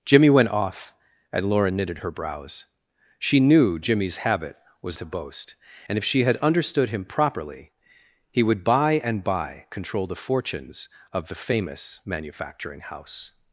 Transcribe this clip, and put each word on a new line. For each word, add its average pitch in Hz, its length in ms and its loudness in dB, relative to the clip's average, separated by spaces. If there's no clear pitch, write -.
Jimmy 147 260 8
went 131 200 6
off 101 440 -4
and 95 140 -2
Laura 101 260 2
knitted 92 280 -4
her 90 120 -6
brows. 76 540 -8
She - 200 2
knew 135 400 6
Jimmy's 98 380 0
habit 90 380 -2
was 90 160 -6
to 90 100 -12
boast, 78 480 -10
and 104 100 -2
if 101 60 -2
she 131 200 0
had 120 140 4
understood 151 520 0
him 101 140 -6
properly, 76 680 -4
he 120 140 2
would 107 200 0
by 143 300 2
and 110 200 -4
by 87 460 -4
control 95 360 -6
the 87 100 -8
fortunes 85 720 -6
of 85 160 -6
the - 80 -10
famous 95 680 -4
manufacturing 76 760 -10
house. - 540 -12